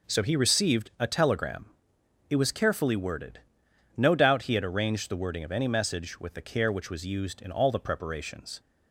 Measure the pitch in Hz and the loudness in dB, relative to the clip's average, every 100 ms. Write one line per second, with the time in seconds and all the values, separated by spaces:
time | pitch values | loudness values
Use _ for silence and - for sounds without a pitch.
0 | - - 107 156 123 - 202 117 - - | -2 -2 0 2 2 4 4 2 0 -4
1 | 120 - 151 98 67 50 - _ _ _ | -4 2 2 2 -2 -8 -16 _ _ _
2 | _ _ _ 139 135 - 220 202 139 107 | _ _ _ 0 0 2 0 2 0 0
3 | 92 78 67 - _ _ _ _ _ - | -2 -6 -8 -16 _ _ _ _ _ 2
4 | 139 165 135 135 - 107 92 95 107 107 | 4 6 6 6 2 0 0 0 0 -2
5 | - 90 92 85 78 98 131 113 110 87 | -4 -4 -4 -4 -4 -2 0 0 0 -4
6 | 82 - 85 - - 117 113 98 - 82 | -8 -10 -10 -10 -6 0 0 0 -6 -8
7 | 92 98 95 - - 87 135 110 - 80 | -4 -4 -4 -8 -10 0 2 2 -4 -4
8 | 82 78 - - - - _ _ _ | -4 -6 -8 -12 -16 -18 _ _ _